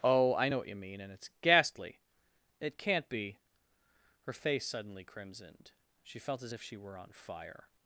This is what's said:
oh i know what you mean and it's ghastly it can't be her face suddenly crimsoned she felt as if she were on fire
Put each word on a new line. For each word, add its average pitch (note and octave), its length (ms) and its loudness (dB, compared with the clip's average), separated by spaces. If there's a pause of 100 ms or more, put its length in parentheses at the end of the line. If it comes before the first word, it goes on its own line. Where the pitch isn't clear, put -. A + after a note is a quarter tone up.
oh B2+ 320 8
i B2+ 140 4
know C3+ 120 2
what - 100 -8
you G2+ 60 -8
mean G2 260 -10
and G2 100 -10
it's - 180 -14 (120)
ghastly E3 580 4 (640)
it D3+ 160 -6
can't F3+ 320 0
be G#2 300 -4 (840)
her C3 100 -8
face C#3+ 340 -2
suddenly G2+ 380 -8
crimsoned F#2+ 680 -16 (320)
she - 160 -14
felt C3 220 -4
as A#2 120 -8
if A#2 100 -8
she - 160 -12
were G2 220 -12
on F#2 140 -16
fire E2 540 -12 (180)